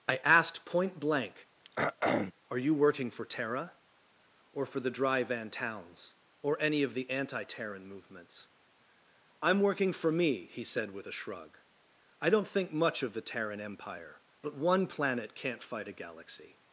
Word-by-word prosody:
I 130 - +4
asked 165 0 +7
point 180 0 0
blank, 150 -2 -1 1.0
"Are 125 - -2
you 145 +5 +3
working 145 -4 +4
for - - -9
Terra? - - -4 0.7
Or 140 - -2
for 135 +1 -5
the 130 0 -1
Dry 130 0 +2
van 115 -3 -4
towns? 105 -6 -7 0.3
Or 145 +1 0
any 150 -1 +3
of 130 -5 0
the 130 0 -4
anti 135 +1 -2
Terran 105 -6 -8
movements?" 95 -2 -13 0.9
"I'm 185 +5 +5
working 195 -1 +3
for 160 -1 +1
me", 160 -5 +2
he 120 - -10
said 105 -3 -2
with 100 - -12
a - - -10
shrug. - - -8 0.6
"I - - +4
don't 215 -3 +4
think 190 -4 -1
much 160 -1 +2
of 125 -4 -3
the 110 - -5
Terran 105 -3 -4
Empire, 105 -2 -11 0.2
but 150 0 -6
one 180 +6 +3
planet 140 -7 -2
can't - - -5
fight - - -8
a - - -8
galaxy. - - -11
135 Hz, 165 wpm, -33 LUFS, 115-160 Hz, 1.0 s, asked